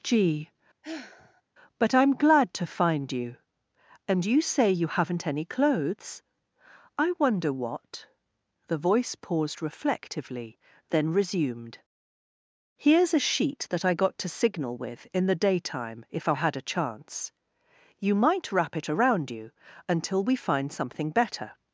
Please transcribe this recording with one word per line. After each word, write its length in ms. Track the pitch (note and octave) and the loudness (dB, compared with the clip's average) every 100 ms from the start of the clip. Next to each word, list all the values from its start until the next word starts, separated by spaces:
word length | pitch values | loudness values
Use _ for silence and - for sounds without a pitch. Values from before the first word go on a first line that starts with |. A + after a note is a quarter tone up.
"Gee, 460 | - A#3 F3+ D3+ D#3 _ _ _ D4+ D#4+ - - _ _ _ _ - _ | 2 2 2 0 -6 _ _ _ -14 -12 -14 -20 _ _ _ _ -20 _
but 160 | A3 | 2
I'm 180 | C4 C#4 | 4 4
glad 400 | C4 D4 D#4 A3 | 4 6 6 4
to 140 | - E3+ | -2 -8
find 440 | - F3 D#3 C3+ | 2 2 2 -2
you! 260 | B2+ A#2+ A#2+ _ _ _ _ _ - - | -4 -6 -10 _ _ _ _ _ -14 -2
And 180 | F#3 | 0
you 160 | F#3 C4+ | 2 2
say 300 | E4 - G#3+ | 2 2 2
you 160 | F3+ D#3+ | 2 0
haven't 380 | - E3 F3 | 0 0 -2
any 180 | E3+ C#3+ | -4 -4
clothes? 760 | D#3+ - D4 A3+ C#3+ G#3 - - _ _ _ _ _ - _ - | -6 0 0 2 -2 -6 -12 -18 _ _ _ _ _ -20 _ -2
I 160 | E4 F4 | -2 2
wonder 340 | C#4+ G3 E3 | 2 2 -2
what..." 540 | C3+ A#2+ C3 _ - - _ _ _ _ _ _ | -2 -6 -6 _ -20 -20 _ _ _ _ _ _
The 100 | D#3+ | -2
voice 380 | E3+ A3+ B3 | 2 2 0
paused 460 | - - E3 D3+ - | -12 -4 -2 -2 -4
reflectively, 960 | D#3 - D4 A3+ - - - B2 A#2 - _ _ _ | -8 -4 -4 -4 -6 -10 -8 -10 -10 -16 _ _ _
then 220 | D#3 D#3 | 0 2
resumed, 680 | F3+ G3 F#3 C#3 A#2 A#2 - _ _ _ _ _ _ _ _ _ _ | 0 0 0 -2 -4 -12 -18 _ _ _ _ _ _ _ _ _ _
"Here's 360 | D4 E4 F4+ | 4 6 6
a 120 | D4+ | 2
sheet 420 | - - D#3+ - - | 0 0 -2 -2 -6
that 120 | F3 | 0
I 100 | F#3 | 0
got 220 | E3+ F#3+ - | 2 0 0
to 100 | F3 | -10
signal 480 | - A#3 F3+ C3 B2 | 0 0 0 -6 -6
with 300 | A#2+ A#2+ - | -10 -10 -6
in 120 | F#3 | 0
the 160 | F#3+ F3 | 0 2
daytime, 640 | G3+ F#3 - C#3 A#2 A2+ - | 2 0 -2 -8 -8 -10 -8
if 180 | D#3 E3 | -4 -2
I 80 | |
had 200 | C#3 D#3+ | 0 -2
a 120 | C3+ - | -4 -6
chance. 640 | F#3 C#3 A2 - - - _ _ _ _ _ _ _ | -4 -4 -6 -14 -12 -12 _ _ _ _ _ _ _
You 140 | G3 | 0
might 380 | G3+ B3+ F#4+ - | 4 4 2 0
wrap 240 | F#3+ D#3 | 0 0
it 140 | D#3+ - | -4 -4
around 420 | D#3 B3+ G3+ C3 | 2 2 2 -2
you 200 | A2+ A2 _ - - - | -8 -12 _ -20 -16 -2
until 340 | E3+ - F#3+ | -2 0 -2
we 120 | G3 | 0
find 360 | C4 - C#3 C#3 | 0 0 -2 -2
something 380 | - B2+ - D#3 | -6 -8 -4 -2
better." 460 | A#3 A#3 - G#2+ - _ | 0 0 -4 -12 -14 _